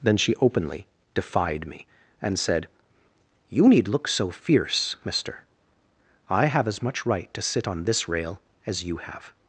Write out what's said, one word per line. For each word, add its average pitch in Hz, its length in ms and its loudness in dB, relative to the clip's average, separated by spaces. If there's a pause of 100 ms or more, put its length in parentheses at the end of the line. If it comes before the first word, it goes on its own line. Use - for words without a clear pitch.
Then 110 160 6
she 113 240 2
openly 87 460 0 (260)
defied 85 540 -2
me, - 200 -16 (340)
and 98 180 -2
said: 82 280 0 (840)
"You 196 200 6
need 131 200 6
look 107 200 -2
so 95 220 -2
fierce, - 760 0
mister. - 360 -6 (920)
I 104 160 4
have 135 220 0
as 101 140 -4
much 120 240 -4
right 101 280 -2
to 101 80 -8
sit - 260 -4
on 85 160 -4
this 113 240 0
rail 85 320 -4 (260)
as 92 180 -6
you 85 140 -6
have." - 360 -14 (140)